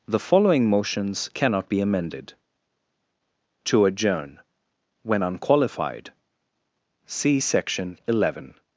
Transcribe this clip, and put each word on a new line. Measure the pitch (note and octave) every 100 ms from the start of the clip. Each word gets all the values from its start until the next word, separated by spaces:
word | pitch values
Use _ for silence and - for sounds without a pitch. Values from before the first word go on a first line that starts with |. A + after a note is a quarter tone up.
| -
The | G#2+
following | - F#3 G#3 D3 A2+
motions | G#2 G2+ - G2+ F#2+ -
cannot | - C3+ G2 -
be | G2
amended: | G2+ G2 E2+ C2+ C#2+ - _ _ _ _ _ _ _ _ _ _ _ _
To | - A#2 G2
Adjourn | G2 G#2+ F2 C#2+ C#2 _ _ _ _ _ _
(when | A2 G#2
unqualified).... | F#2 F#2 - D3 C3 - D2 A1+ - _ _ _ _ _ _ _ _ _ _
See | - D3 C#3
section | - G#2 - - F#2 F2+ -
eleven. | A2+ F2 D#2+ - - _